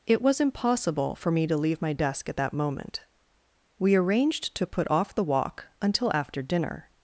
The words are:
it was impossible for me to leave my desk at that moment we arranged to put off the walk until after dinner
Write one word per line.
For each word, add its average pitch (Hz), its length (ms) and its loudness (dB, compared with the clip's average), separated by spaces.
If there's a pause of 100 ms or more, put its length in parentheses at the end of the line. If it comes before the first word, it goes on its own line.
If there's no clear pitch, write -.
it 220 160 2
was 269 200 2
impossible 180 720 0
for - 160 -2
me 165 160 2
to 156 100 2
leave 156 240 0
my 156 120 -2
desk 139 360 -2
at 143 80 -8
that 139 160 -4
moment 147 480 -4 (760)
we 196 180 4
arranged 208 600 2
to 180 100 0
put - 240 -4
off 165 260 0
the 208 80 0
walk 139 440 -2 (140)
until 202 320 0
after 139 280 -2
dinner 156 480 -4 (140)